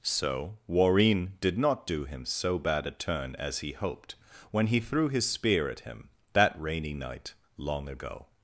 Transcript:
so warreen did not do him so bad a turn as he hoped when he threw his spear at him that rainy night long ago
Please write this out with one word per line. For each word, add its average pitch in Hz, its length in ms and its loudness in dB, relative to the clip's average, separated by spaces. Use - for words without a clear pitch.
so 73 520 -2
warreen 92 720 4
did 92 160 2
not 135 280 0
do 76 200 -2
him 67 200 -10
so 90 320 -2
bad 76 300 0
a 71 40 -4
turn 69 460 -4
as 71 220 -6
he 76 140 -6
hoped - 420 -6
when 110 180 2
he 117 120 4
threw 147 280 0
his 135 200 0
spear 87 400 2
at 60 120 -8
him 57 280 -14
that 101 280 4
rainy 78 340 -4
night 65 400 -10
long 71 320 -4
ago 67 380 -10